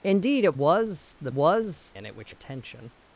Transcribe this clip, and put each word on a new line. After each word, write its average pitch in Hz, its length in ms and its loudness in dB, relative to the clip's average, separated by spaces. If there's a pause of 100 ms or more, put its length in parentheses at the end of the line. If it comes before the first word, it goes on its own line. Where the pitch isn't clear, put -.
Indeed, 202 420 4
it 151 120 4
was 175 640 0
the 135 120 -6
was 180 640 0
in 98 120 -14
it 101 80 -14
which 104 180 -18
attention. 117 640 -16 (220)